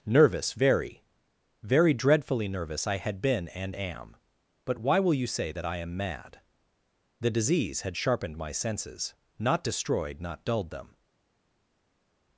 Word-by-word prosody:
nervous - - +6
very, - - +2 0.6
very 150 +9 +5
dreadfully 130 -3 +3
nervous 85 -4 -4
I 100 -1 0
had 95 +1 -5
been 125 -11 +1
and 95 +3 -7
am; 95 -4 -8 0.5
but 125 - -2
why 135 +12 +3
will 185 -4 +4
you 130 -3 -1
say 80 - -2
that 85 +1 -7
I 85 +1 -3
am 85 +1 -7
mad? 95 -8 -6 0.8
The 120 -1 +1
disease 120 +9 +1
had 90 -3 -6
sharpened 75 - -1
my 80 -2 -7
senses 110 +7 -3 0.3
not - - +2
destroyed 75 +1 -2
not 85 0 -9
dulled 110 -8 -2
them. - - -13
100 Hz, 145 wpm, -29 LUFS, 85-125 Hz, 0.8 s, nervous